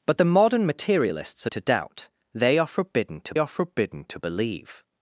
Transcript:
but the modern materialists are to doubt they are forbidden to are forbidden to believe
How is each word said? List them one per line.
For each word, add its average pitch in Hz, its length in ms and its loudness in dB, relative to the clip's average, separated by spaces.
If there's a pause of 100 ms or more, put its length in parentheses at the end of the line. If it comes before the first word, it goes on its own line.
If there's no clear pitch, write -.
but - 120 2
the 180 80 4
modern 214 400 4
materialists 135 800 -2
are - 60 -2
to - 80 -6
doubt - 480 -2 (260)
they 123 240 2
are 160 100 0
forbidden 110 540 -4
to - 160 -12
are 151 100 -2
forbidden 101 580 -4
to - 120 -16
believe 85 680 -6 (180)